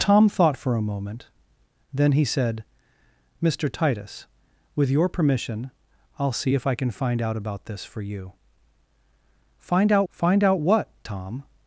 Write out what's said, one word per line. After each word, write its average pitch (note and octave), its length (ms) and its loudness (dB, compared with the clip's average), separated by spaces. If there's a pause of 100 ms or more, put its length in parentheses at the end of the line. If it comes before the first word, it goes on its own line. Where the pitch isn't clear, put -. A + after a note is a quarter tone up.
Tom G#3 280 6
thought D#3+ 280 2
for B2+ 160 -2
a A2+ 80 0
moment. G#2 460 -6 (640)
Then C#3+ 200 2
he D3 120 4
said: A#2 380 -2 (760)
"Mister D#3 300 0
Titus, A#2 560 -4 (500)
with C#3+ 140 2
your D3 180 2
permission, C3 640 -2 (480)
I'll C#3 140 0
see C3+ 240 0
if C3 100 -4
I C3 80 0
can B2 160 -2
find A#2+ 320 -2
out A2 160 -2
about G#2 300 -8
this G#2 180 -10
for - 160 -10
you." G2+ 320 -8 (1300)
"Find G3 320 0
out G3+ 180 2
find F#3+ 340 0
out F#3+ 160 2
what, E3 320 0 (140)
Tom?" G2+ 400 -8 (220)